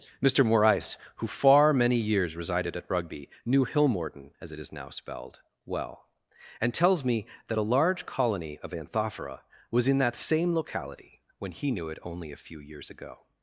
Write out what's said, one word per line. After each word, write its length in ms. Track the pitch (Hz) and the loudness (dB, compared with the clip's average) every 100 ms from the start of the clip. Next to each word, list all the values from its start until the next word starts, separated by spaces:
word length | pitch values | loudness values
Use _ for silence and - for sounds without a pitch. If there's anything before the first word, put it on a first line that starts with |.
| - _ | -20 _
Mister 240 | 139 - | 2 4
Morice, 540 | 117 110 110 95 - - - - | 4 6 6 4 -2 -8 -14 -8
who 100 | 113 | -8
far 460 | - 139 143 151 | 2 6 8 6
many 240 | 139 120 123 | 4 4 2
years 380 | 107 104 87 | 2 2 0
resided 400 | 82 85 90 85 | -2 -2 -2 -2
at 140 | 87 - | -6 -2
Rugby, 400 | 90 85 78 71 - | -2 -2 -10 -12 -10
knew 200 | 117 135 | 0 2
Hillmorton, 640 | 123 147 147 98 78 73 69 _ | 2 2 2 2 -2 -8 -18 _
as 100 | 78 | -10
it 80 | 76 | -8
is 120 | 73 | -8
now 180 | 76 69 | -10 -10
spelled, 520 | - - 64 64 - _ _ | -12 -10 -10 -10 -16 _ _
well, 440 | - 87 62 - _ _ _ _ - - | -6 -6 -6 -10 _ _ _ _ -20 -4
and 140 | 120 | -2
tells 320 | - 175 180 | 2 2 4
me 220 | 131 113 - - - | 0 -2 -4 -20 -4
that 100 | 110 | -2
a 160 | 107 | 2
large 320 | 127 170 185 | 2 2 -2
colony 540 | - - 123 95 80 73 | -6 -2 0 0 -4 -10
of 120 | 82 | -8
Anthophora 680 | 85 76 113 107 - 69 67 _ - _ | -8 -4 -2 -2 -6 -10 -10 _ -20 _
was 180 | 120 120 | 0 2
in 100 | 139 | 2
that 160 | 123 | 2
same 400 | - - 160 175 | 0 2 2 2
locality 680 | 165 156 90 71 - - _ _ _ | -2 -2 -6 -6 -12 -18 _ _ _
when 120 | 98 | -8
he 200 | 82 143 | -4 -2
knew 180 | 101 80 | -2 -4
it 100 | 78 | -8
only 280 | 87 87 80 | -8 -8 -8
a 60 | 71 | -12
few 240 | - 80 | -14 -14
years 280 | 73 73 - | -12 -12 -12
ago. 300 | 76 73 60 _ _ | -14 -16 -16 _ _